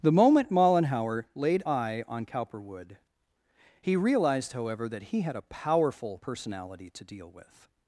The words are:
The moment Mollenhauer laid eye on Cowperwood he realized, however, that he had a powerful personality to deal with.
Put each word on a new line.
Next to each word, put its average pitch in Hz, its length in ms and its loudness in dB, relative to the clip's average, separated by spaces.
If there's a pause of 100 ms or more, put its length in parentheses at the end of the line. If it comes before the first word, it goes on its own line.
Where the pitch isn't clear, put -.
The 156 100 4
moment 254 380 6
Mollenhauer 143 760 2 (100)
laid 165 300 0
eye 117 420 -2
on 117 180 -6
Cowperwood 101 720 -10 (880)
he 190 100 2
realized, 175 560 0
however, 113 360 -6
that 107 160 -8
he 220 160 -4
had 160 160 -4
a 104 60 -10
powerful 147 760 -2
personality 92 760 -12
to - 120 -20
deal 90 260 -16
with. - 380 -20 (200)